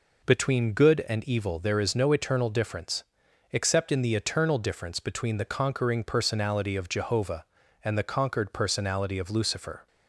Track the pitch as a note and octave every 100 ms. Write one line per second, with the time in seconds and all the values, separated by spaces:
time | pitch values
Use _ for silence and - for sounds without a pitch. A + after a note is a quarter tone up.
0 | _ _ - B2+ - B2+ A#2 G2+ D3+ D#3
1 | - A2 A#2+ A#2+ G#2 E2 G#2 G#2 G2+ A#2+
2 | C#3 D3 - C3 A#2+ A2 G#2+ F2+ E2 -
3 | - _ _ _ _ B2 - E3 D#3+ C#3
4 | B2 G#2+ - - D#3+ C#3 A2+ - F2 -
5 | - - A#2 G#2+ - - C3+ B2+ B2 A#2
6 | G#2+ B2 - G#2+ G#2 G#2 G2+ G2 F2+ G#2
7 | - A#2 F#2+ D#2+ - _ _ _ G#2+ G#2+
8 | - - C3+ - G2+ - G#2 - G2 F#2+
9 | G2 F#2+ F2 G#2+ A2 - - D#2+ - _